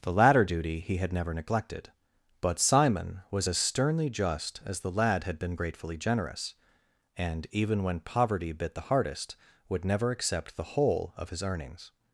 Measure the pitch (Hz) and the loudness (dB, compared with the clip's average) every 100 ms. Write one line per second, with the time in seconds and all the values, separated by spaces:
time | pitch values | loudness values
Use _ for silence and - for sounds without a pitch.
0 | - 90 120 139 90 85 80 80 85 90 | 0 6 8 8 6 2 -2 -4 -2 -2
1 | 92 90 85 82 78 110 - - - _ | 0 0 -2 -4 -2 -2 -2 -12 -12 _
2 | _ _ _ _ 90 87 - 135 147 92 | _ _ _ _ -2 2 4 6 6 2
3 | 85 92 - 101 92 87 - - 139 160 | -4 -10 -4 -2 0 0 0 2 2 2
4 | 156 113 95 73 - - - 92 95 92 | -2 0 0 0 -6 -10 -8 -6 -4 0
5 | 113 92 95 78 87 85 85 - 80 80 | 2 2 -2 -4 -4 -2 -4 -4 -8 -4
6 | 110 117 78 - - - _ _ _ _ | 0 0 -2 -8 -12 -12 _ _ _ _
7 | _ - 87 82 78 104 107 104 92 87 | _ -6 -4 -4 -4 -2 0 0 0 -4
8 | - 120 120 98 82 78 82 - - 135 | -4 0 0 0 -4 -6 -6 -6 0 0
9 | 87 69 - - - _ _ 92 92 101 | 0 -6 -12 -16 -20 _ _ -4 0 0
10 | 120 123 - 85 - - 117 - 143 85 | 0 -2 -2 -2 -4 -10 -4 0 2 2
11 | 85 - 85 87 95 90 67 - - _ | -4 -10 -10 -6 -4 -4 -6 -14 -20 _
12 | _ | _